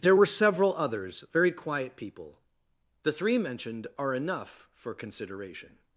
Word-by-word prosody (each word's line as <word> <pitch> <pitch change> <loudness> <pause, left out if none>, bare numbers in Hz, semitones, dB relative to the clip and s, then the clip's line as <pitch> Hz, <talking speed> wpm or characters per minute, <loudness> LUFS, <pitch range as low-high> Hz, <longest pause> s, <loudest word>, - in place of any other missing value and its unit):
There 185 +2 +7
were 200 +1 +8
several 195 -3 +5
others, 100 -8 -4
very 170 +2 +5
quiet 150 -7 -6
people, - - -15 0.6
the 155 - +1
three 205 +11 0
mentioned 120 - -5
are 135 -1 -2
enough 160 +8 -6
for - - -11
consideration. 95 -3 -10
155 Hz, 140 wpm, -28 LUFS, 115-185 Hz, 0.6 s, were